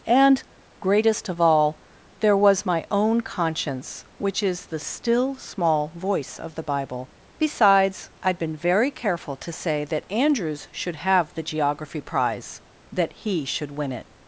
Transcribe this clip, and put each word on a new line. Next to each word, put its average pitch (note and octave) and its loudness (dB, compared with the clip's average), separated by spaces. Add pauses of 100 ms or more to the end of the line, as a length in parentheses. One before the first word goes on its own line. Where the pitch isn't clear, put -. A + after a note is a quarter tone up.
And, C4+ 6 (380)
greatest G#3 2
of F3 -6
all, D#3 4 (380)
there G#3 4
was G3 4
my F3 -2
own A3 2
conscience, D#3+ -4 (140)
which G3 -2
is F#3 -2
the D#3 -6
'still B3 -2
small D#3+ -2
voice' E3+ -4
of D#3+ -10
the E3 -6
Bible. C3+ -4 (300)
Besides, G3 2 (120)
I'd F#3 0
been D#3+ -4
very F#3+ 2
careful E3+ -4
to - -10
say D3+ -2
that D3 -4
Andrews A3 0
should D#3+ -6
have F3+ 2
the E3 -4
geography D3 -2
prize, A#2+ -4 (300)
that E3+ -2
he F3 -4
should C#3+ -6
win C#3+ -4
it. A#2 -10 (200)